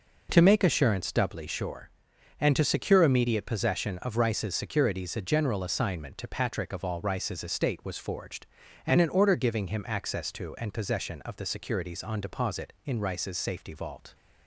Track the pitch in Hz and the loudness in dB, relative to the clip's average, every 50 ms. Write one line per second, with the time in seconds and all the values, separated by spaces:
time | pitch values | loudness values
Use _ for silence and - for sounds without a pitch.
0 | _ _ _ - _ - - 170 170 185 214 214 - 160 - - 143 117 104 95 | _ _ _ -20 _ 6 6 8 10 10 8 6 4 2 4 4 4 4 4 2
1 | - - - 123 101 92 - 85 78 76 - - 104 87 71 60 - - _ _ | -2 -2 0 0 0 0 -2 -8 -8 -8 -6 -4 -4 -4 -6 -8 -14 -18 _ _
2 | _ _ _ _ _ - - - 147 147 135 - 147 - - 131 - - 196 190 | _ _ _ _ _ -20 -8 0 2 2 4 4 2 0 0 -2 4 6 6 8
3 | 175 143 131 123 123 120 113 104 - - 120 95 - 107 90 - - 104 92 90 | 8 6 6 4 4 4 0 0 0 -2 -2 0 0 0 0 0 -4 -4 -6 -4
4 | - 127 104 117 117 113 107 - - 98 - - 104 - - 151 139 110 92 95 | -6 -4 0 2 2 2 2 -2 -4 -4 -4 -6 -6 -2 0 2 2 2 2 -2
5 | 92 85 - 110 95 - 151 156 156 135 107 98 92 87 - - 107 101 92 82 | -4 -4 -6 -6 -2 0 0 2 2 0 0 0 -2 -4 -2 0 0 0 0 -4
6 | 73 69 - - - - - - 127 117 - - 92 - - 90 - 90 87 85 | -6 -10 -10 -12 -10 -8 -2 -2 -2 -2 -2 -4 -4 -4 -6 -4 -4 -4 -4 -2
7 | 85 101 95 95 - - 90 82 - - - - 165 131 92 - - 95 90 - | -2 -2 -2 -2 -4 -6 -6 -8 -6 -8 -2 0 0 0 -2 -4 -8 -8 -8 -6
8 | - - 90 65 - - - - - _ _ _ - - - - - 156 165 175 | -6 -6 -6 -6 -8 -12 -14 -14 -16 _ _ _ -20 -20 -20 -10 -2 2 4 4
9 | 175 151 - 185 202 202 180 123 123 120 110 110 98 85 98 107 98 - 110 101 | 4 4 4 4 4 4 4 2 2 0 0 0 -2 -2 -2 -4 -2 -4 -4 -4
10 | - - - 95 - - - - 101 80 69 - 120 107 - 117 104 - 113 95 | -4 -4 -6 -4 -6 -6 -8 -8 -8 -8 -6 -6 -8 -6 -4 -4 -2 -2 -2 -4
11 | - - 82 73 - - - - 101 - - - - - 117 95 82 87 85 - | -4 -6 -10 -10 -10 -12 -10 -8 -6 -6 -6 -8 -4 -2 -2 -2 -2 -4 -8 -8
12 | - 104 110 104 95 95 - - 123 107 92 - 78 - - _ _ 151 127 113 | -6 -4 -4 -4 -4 -6 -4 -2 -2 -2 -2 -4 -8 -10 -12 _ _ -4 -2 -2
13 | 104 95 90 - - 98 90 - - 117 92 - _ - - - 85 76 71 - | -2 -2 -2 -4 -6 -6 -6 -4 -4 -4 -6 -6 _ -12 -8 -8 -8 -8 -8 -12
14 | _ - - _ _ _ _ _ _ | _ -20 -20 _ _ _ _ _ _